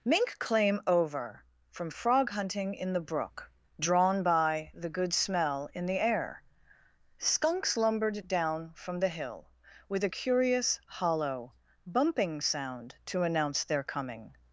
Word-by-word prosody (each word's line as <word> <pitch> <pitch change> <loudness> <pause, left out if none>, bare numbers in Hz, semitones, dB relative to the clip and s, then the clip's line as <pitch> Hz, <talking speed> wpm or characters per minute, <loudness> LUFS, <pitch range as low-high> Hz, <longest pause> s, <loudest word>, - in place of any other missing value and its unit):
Mink 340 - +2
claim 205 -3 +3
over 170 -5 +1 0.3
from 170 -2 -7
frog 245 - +3
hunting 200 -1 -3
in 185 -1 -4
the 180 - +1
brook, 165 - -6 0.3
drawn 180 +4 +4
by 160 -3 +2
the 170 0 -7
good 180 +1 -2
smell 150 -7 +1
in 175 0 -4
the 190 +1 0
air. 225 0 0 0.8
Skunks 330 -1 +2
lumbered 220 -3 +1
down 165 -2 -1
from 180 +1 -7
the 190 +1 +2
hill, 160 - -9 0.4
with 195 0 -2
a 200 - +3
curious, 250 +3 +2
hollow, 145 -8 -2 0.3
bumping 195 - +1
sound 130 -5 -2
to 180 -2 -1
announce 155 -4 +1
their 145 -3 0
coming. 125 - -8
180 Hz, 135 wpm, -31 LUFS, 155-205 Hz, 0.8 s, drawn